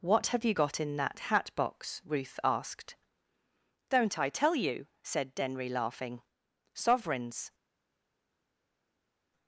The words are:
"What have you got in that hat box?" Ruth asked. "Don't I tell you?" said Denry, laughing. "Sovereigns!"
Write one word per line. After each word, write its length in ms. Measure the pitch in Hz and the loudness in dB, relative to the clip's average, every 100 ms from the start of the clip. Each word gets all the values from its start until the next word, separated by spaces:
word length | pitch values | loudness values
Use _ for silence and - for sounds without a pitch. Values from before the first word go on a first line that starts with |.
"What 260 | 175 220 - | 4 4 4
have 160 | 240 | 0
you 120 | 226 | 2
got 260 | 196 147 - | 2 0 0
in 160 | 151 147 | -2 0
that 240 | 139 - | -2 -4
hat 320 | - 214 - - | 0 0 2 -2
box?" 480 | 123 - - - | -2 -2 -12 -12
Ruth 340 | 170 147 131 - | -4 -4 -4 -2
asked. 500 | 131 120 - - - - _ _ _ _ _ _ _ _ _ | 0 0 -4 -12 -16 -18 _ _ _ _ _ _ _ _ _
"Don't 300 | 254 220 - | 2 4 0
I 100 | 139 | -2
tell 260 | - 302 | 2 2
you?" 300 | 330 160 120 143 _ | 4 0 -2 -8 _
said 320 | - 156 135 | -4 -4 -2
Denry, 360 | - 131 131 127 | -2 -2 -2 -2
laughing. 520 | 123 117 - 123 120 _ _ _ _ _ | 0 -2 -2 -8 -8 _ _ _ _ _
"Sovereigns!" 760 | - - 240 180 131 120 - - _ _ _ _ _ _ _ _ _ _ _ _ _ _ _ _ _ _ _ | -2 2 2 2 -2 -4 -8 -14 _ _ _ _ _ _ _ _ _ _ _ _ _ _ _ _ _ _ _